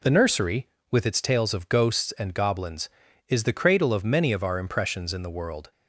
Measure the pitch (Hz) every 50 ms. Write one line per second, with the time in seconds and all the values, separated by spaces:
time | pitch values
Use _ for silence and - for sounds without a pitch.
0 | - 131 139 185 262 240 - - 101 85 95 127 - _ _ _ _ _ - 123
1 | 104 113 - - - - 131 120 113 107 - 95 90 _ - 120 117 120 113 -
2 | - - - - 110 95 87 - 101 101 98 92 92 85 80 78 - - _ _
3 | _ _ _ _ _ _ 131 117 110 127 - - - 180 190 196 165 127 110 101
4 | 92 110 131 165 175 135 104 92 98 92 90 92 92 92 - 117 98 - - 95
5 | 87 85 92 90 90 87 85 87 85 85 78 76 76 - _ _ _